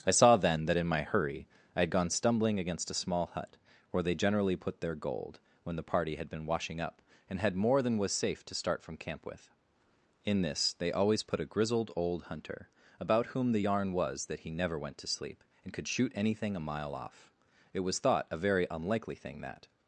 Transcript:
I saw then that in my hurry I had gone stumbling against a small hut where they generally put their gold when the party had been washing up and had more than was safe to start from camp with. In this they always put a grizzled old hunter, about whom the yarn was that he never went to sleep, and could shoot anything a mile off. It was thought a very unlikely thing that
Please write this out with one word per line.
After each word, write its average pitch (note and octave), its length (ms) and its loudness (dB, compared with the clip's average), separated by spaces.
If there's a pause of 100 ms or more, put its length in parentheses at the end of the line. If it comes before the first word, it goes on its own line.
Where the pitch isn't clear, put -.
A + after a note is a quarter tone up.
I F#2+ 60 4
saw A#2+ 240 10
then E2 300 2
that E2+ 120 4
in E2+ 100 2
my D#2+ 160 2
hurry D2 440 -2 (280)
I F2+ 60 2
had E2+ 100 2
gone F2+ 180 2
stumbling A2 500 2
against E2+ 300 -4
a - 60 -8
small F2 320 -2
hut - 300 -8 (340)
where F2+ 120 0
they E2+ 120 2
generally G2+ 400 2
put - 260 -6
their E2 140 -2
gold B1+ 440 -6 (240)
when F2 120 -6
the D#2+ 80 -6
party D#2+ 320 0
had D#2+ 120 -8
been D#2 200 -8
washing E2 340 -2
up D#2 220 -6 (260)
and F#2+ 100 -6
had G2 160 0
more A#2+ 280 2
than A#2 160 0
was G2 120 0
safe - 340 -2
to - 100 -12
start - 260 -2
from D#2+ 160 -12
camp - 280 -10
with. - 260 -12 (760)
In G2+ 160 2
this D2+ 320 -2
they F2 180 -2
always G#2 300 2
put - 180 -4
a E2 60 -2
grizzled A2+ 500 0
old E2+ 280 0
hunter, - 460 -10 (300)
about A2 280 2
whom B2 240 0
the G#2+ 100 2
yarn G2+ 320 2
was D2+ 360 -2
that D#2 140 -6
he E2 100 -10
never E2 280 -2
went C#2+ 180 -8
to - 100 -12
sleep, - 360 -8 (200)
and - 100 -12
could D2+ 140 -6
shoot - 280 0
anything G#2+ 400 0
a E2 100 -4
mile D2 300 -4
off. - 360 -12 (420)
It F#2+ 80 0
was F2+ 180 -2
thought A2+ 320 2
a - 60 -4
very F#2 320 2
unlikely F2 460 -4
thing C#2+ 260 -12
that C2+ 260 -12 (200)